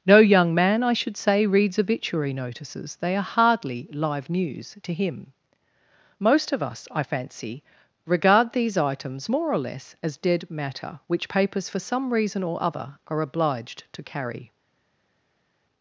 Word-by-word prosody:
No 200 +2 +11
young 190 -6 +8
man, 190 +6 +4
I 245 -1 +2
should 235 -1 -2
say, 205 +1 +3
reads 200 -1 +3
obituary 175 -9 -1
notices. 130 +3 -9
They 175 +2 -1
are 200 - 0
hardly 185 - +2
"live 145 -1 -4
news" 180 - -4
to 175 -3 -6
him. 175 -7 -4 0.9
Most 285 +8 +3
of 275 - -1
us, - - -7
I 150 - -1
fancy, 125 -1 -7 0.4
regard 195 +7 +5
these 230 -5 -1
"items" 135 -1 -3
more 290 +5 0
or - - +1
less 130 0 -9
as 160 -4 -5
"dead 180 0 -1
matter" 145 -1 -8
which 170 0 -3
papers 195 -1 0
for 195 - -5
some 250 +6 -3
reason 210 -4 0
or 170 -1 -4
other 150 -4 -4
are 155 0 -3
obliged 150 -5 -3
to - - -13
carry. - - -9
175 Hz, 155 wpm, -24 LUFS, 145-210 Hz, 0.9 s, No